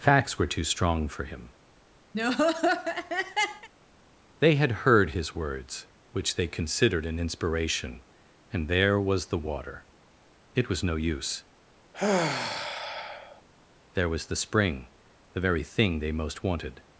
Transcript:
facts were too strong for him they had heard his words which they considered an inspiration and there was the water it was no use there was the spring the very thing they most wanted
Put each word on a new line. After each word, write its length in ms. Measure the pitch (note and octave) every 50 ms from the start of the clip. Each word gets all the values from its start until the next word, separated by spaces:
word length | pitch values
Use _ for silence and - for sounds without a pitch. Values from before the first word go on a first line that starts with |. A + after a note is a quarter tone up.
facts 380 | - C#3+ C#3 C#3 - - - -
were 80 | F2+
too 160 | D#2 - - E2
strong 440 | - - - F#2 E2+ E2+ D#2+ D#2
for 180 | D2 - - C#2+
him 240 | C#2 D#2 - - - - _ _ _ _ - _ _ _ - _ _ - G#3+ A3+ B3 B3 A#3+ D4+ E4 D#4+ E4 - F4 F4+ F4 - E4 E4+ F4 E4+ - E4+ F#4 F#4 F#4 - G#4 G#4 G#4 G#4 G#4 - - _ _ - _ - _ _ - _ _ _ _ - -
they 140 | C#3+ E3 D#3
had 280 | C#3 D3+ C3 A2 - -
heard 280 | C3+ A#2+ G#2+ G2 D#2+
his 220 | - F#2 D#2+ - -
words 540 | E2+ D#2+ D2 C2+ C2+ C2+ - - - - - _ - _ -
which 240 | - G2 F2 - -
they 120 | - F2+
considered 580 | E2 - - F2 D#2 - - B2 A2+ F#2 E2 D2+
an 120 | E2 D#2+
inspiration 840 | E2 E2+ D#2+ - - - E2 D#2+ E2 E2 D#2+ - - - C#2 B1 B1 - _ - - - _ _ _ _ _
and 160 | - F2+ D#2
there 320 | D2+ F2 F2+ F#2+ G2+ G2+ G2+
was 280 | G2+ F#2+ G2 F#2 -
the 100 | - G2+
water 480 | F2 D2+ D2+ D2 C#2+ - - - - - - _ _ _ _ _ _ _ - _ _ _ _ -
it 140 | B2+ A#2+
was 160 | - F#2+ D#2+ -
no 140 | F2+ E2
use 460 | D#2+ D#2 E2 D#2 C2+ - - - - - - - _ _ _ - - _ _ - - F#3+ G#3+ G3+ F3+ E3 D3+ C3+ C3 - - - - - - - - - - - - - - - - - - - - - - - - - - - - - - -
there 160 | F#2+ F2+ E2
was 160 | D#2+ D#2 -
the 100 | - -
spring 520 | - - - - A2 G2+ F2+ D2 C2 C2 - - - _ - _ _ _ _
the 80 | - F#2
very 240 | F2 F#2 F2 D#2+ D2+
thing 360 | - - - A2+ F#2+ E2 D#2
they 120 | D2+ D#2
most 320 | D#2 D#2+ D#2 D#2 - - -
wanted 380 | F#2+ F2 D#2 D#2+ C#2 B1 - - - _